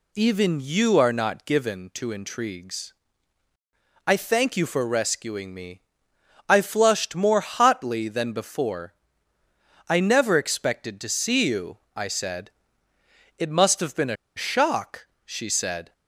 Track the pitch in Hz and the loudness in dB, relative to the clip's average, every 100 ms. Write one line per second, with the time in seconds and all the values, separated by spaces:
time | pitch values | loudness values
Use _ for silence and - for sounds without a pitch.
0 | _ - 226 202 196 156 135 175 226 180 | _ 0 2 4 2 2 -2 2 4 6
1 | 123 117 110 - - 147 120 95 92 - | 4 2 -4 -4 0 0 0 -8 -12 -10
2 | 123 104 98 - 113 90 92 - - _ | -8 -8 -10 -8 -8 -8 -12 -12 -14 _
3 | _ _ _ _ _ _ _ _ _ _ | _ _ _ _ _ _ _ _ _ _
4 | - 196 - 226 262 - 165 143 120 117 | 0 0 2 0 2 0 -2 -2 0 0
5 | 107 - 117 104 95 92 90 92 _ _ | -2 -4 -6 -10 -10 -12 -14 -16 _ _
6 | _ _ _ _ - 202 196 214 220 208 | _ _ _ _ 4 4 4 2 4 4
7 | - 165 202 214 - - 247 - 123 113 | -4 0 2 2 0 4 4 4 -2 -4
8 | 110 113 117 110 - - 123 90 85 _ | -2 -2 -4 -4 -8 -4 -4 -4 -12 _
9 | _ _ _ _ _ _ _ _ - 175 | _ _ _ _ _ _ _ _ -2 2
10 | 190 254 233 160 - - 135 117 117 98 | 4 4 6 2 2 -2 -2 -2 -8 -10
11 | 113 - - 254 185 104 85 - _ - | -6 -4 0 0 2 -2 -4 -14 _ -10
12 | 101 - 98 90 101 _ _ _ _ _ | -6 -6 -6 -8 -12 _ _ _ _ _
13 | _ _ _ _ 165 156 190 - 160 - | _ _ _ _ -2 2 2 2 -4 -4
14 | 135 110 _ - - 247 311 117 98 - | -4 -4 _ -10 -4 0 2 0 -6 -18
15 | _ _ - - 110 - 98 85 85 _ | _ _ -16 -10 -4 -4 -4 -6 -10 _